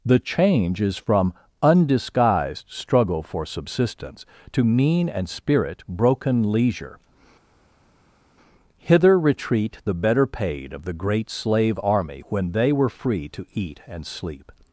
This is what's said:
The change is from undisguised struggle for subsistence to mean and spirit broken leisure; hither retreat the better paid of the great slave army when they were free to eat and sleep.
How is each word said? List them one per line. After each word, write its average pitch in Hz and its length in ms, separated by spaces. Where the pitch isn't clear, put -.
The 127 140
change 107 640
is 98 160
from 95 360
undisguised 123 1040
struggle 90 540
for 80 240
subsistence - 800
to 131 100
mean 151 460
and 92 180
spirit 92 600
broken 117 640
leisure; 110 480
hither 180 420
retreat 127 680
the 101 80
better 110 340
paid 71 460
of 76 120
the 90 80
great 101 360
slave 110 520
army 87 480
when 92 220
they 117 220
were 139 160
free 90 400
to - 240
eat 90 340
and 82 180
sleep. 76 460